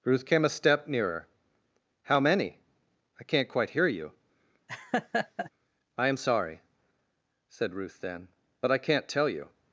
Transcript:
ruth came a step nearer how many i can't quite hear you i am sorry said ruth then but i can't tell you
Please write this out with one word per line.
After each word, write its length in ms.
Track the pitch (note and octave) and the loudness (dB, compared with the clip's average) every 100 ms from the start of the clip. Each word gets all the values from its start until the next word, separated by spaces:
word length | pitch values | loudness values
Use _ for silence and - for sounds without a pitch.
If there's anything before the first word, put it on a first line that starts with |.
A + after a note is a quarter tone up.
ruth 220 | B2 B2+ | 2 0
came 180 | - D#3+ | 2 2
a 60 | D#3 | 2
step 380 | - D#3 D3 - | 2 4 4 0
nearer 400 | B2+ G2 E2 - _ _ _ _ _ _ _ | -2 -2 -4 -10 _ _ _ _ _ _ _
how 140 | - C#3 | 0 4
many 400 | C#3 F#3+ F#2+ - _ _ _ _ _ - | 4 2 0 -8 _ _ _ _ _ -20
i 40 | |
can't 240 | - D3 B2+ | -2 0 0
quite 240 | B2+ G#2+ | 0 0
hear 140 | C#3+ | 2
you 280 | F3 F#2+ D#2 _ _ _ _ _ _ - - A#3+ - - - - - _ _ _ _ - | 0 0 -8 _ _ _ _ _ _ -16 -4 -4 -2 -4 -4 -10 -12 _ _ _ _ -2
i 100 | C3 | -2
am 100 | C3 | 0
sorry 440 | - A2+ E2 D#2+ _ _ _ _ _ _ _ _ _ | 0 0 0 -8 _ _ _ _ _ _ _ _ _
said 240 | - G#2+ | -6 -4
ruth 260 | F#2 F#2 - | -4 -10 -8
then 280 | F#2+ F2 F#2+ _ _ _ | -10 -10 -14 _ _ _
but 100 | B2+ | -2
i 60 | C3 | 0
can't 300 | - C#3+ - | 0 -2 -2
tell 200 | C#3+ D3 | -2 -2
you 220 | D#2+ D2 _ _ | -2 -10 _ _